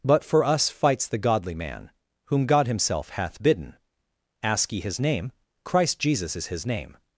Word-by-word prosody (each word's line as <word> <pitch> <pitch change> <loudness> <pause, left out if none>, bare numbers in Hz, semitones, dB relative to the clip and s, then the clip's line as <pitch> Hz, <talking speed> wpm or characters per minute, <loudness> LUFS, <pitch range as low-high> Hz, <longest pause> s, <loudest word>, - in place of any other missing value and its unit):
But 145 +3 +5
for 155 0 +4
us 150 +1 +3
fights 140 -3 +1
the 115 - -3
godly 110 -5 0
Man, 80 -5 -10 0.3
Whom 140 -2 +1
God 145 +1 +4
Himself 110 -8 0
hath - - -7
bidden. - - +1 0.7
Ask 110 -2 +1
ye 105 - -4
His 100 +1 -5
name? 135 -2 -1 0.3
Christ 180 -5 +2
Jesus 140 - 0
is - - -5
His - - -7
name. - - -6
130 Hz, 175 wpm, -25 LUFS, 105-145 Hz, 0.7 s, But